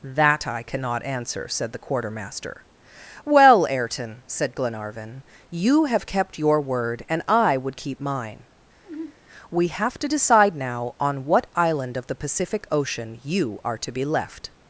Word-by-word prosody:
"That 150 +2 +3
I 115 0 -5
cannot 120 0 -5
answer," 130 -3 -5
said 115 0 -4
the - - -9
quartermaster. 120 - -7 0.6
"Well, 275 - +9
Ayrton," 120 -2 -5
said - - -3
Glenarvan, 110 0 -7 0.3
"you 250 - +3
have 220 -8 0
kept 190 -4 -3
your 150 0 +3
word, 120 -4 -4
and 160 +1 -1
I 215 -9 +4
would 135 0 -7
keep 135 0 -8
mine. 135 -6 -7 1.0
We 175 0 +1
have 215 +8 -3
to 295 - -4
decide 225 - +5
now 120 -3 -6
on 140 -1 -2
what 190 - +3
island 150 -7 0
of 125 -1 -6
the - - -6
Pacific 180 +8 -4
Ocean 115 -6 -3
you 140 - -3
are 115 - -4
to - - -7
be 130 +3 -4
left?" 155 - -4
135 Hz, 155 wpm, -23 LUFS, 120-175 Hz, 1.0 s, Well